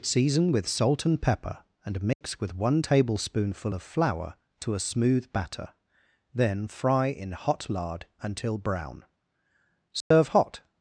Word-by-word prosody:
Season 145 +7 +4
with - - +1
salt 145 +3 +2
and 160 -2 +3
pepper - - -1 0.2
and 100 -2 -5
mix 120 +6 -3
with 100 -5 -5
one 120 +11 +2
tablespoonful 105 - +1
of 95 - -6
flour - - -1 0.2
to 110 - -3
a - - -3
smooth 125 +5 +1
batter; 90 -4 -5 0.6
then 105 -4 +1
fry 130 +3 +2
in 95 -9 -5
hot 145 +11 -2
lard 85 -4 -5 0.2
until 110 +2 -4
brown. 90 - -5 0.9
Serve 160 -2 +5
hot. - - +3
110 Hz, 140 wpm, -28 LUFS, 95-135 Hz, 0.9 s, Serve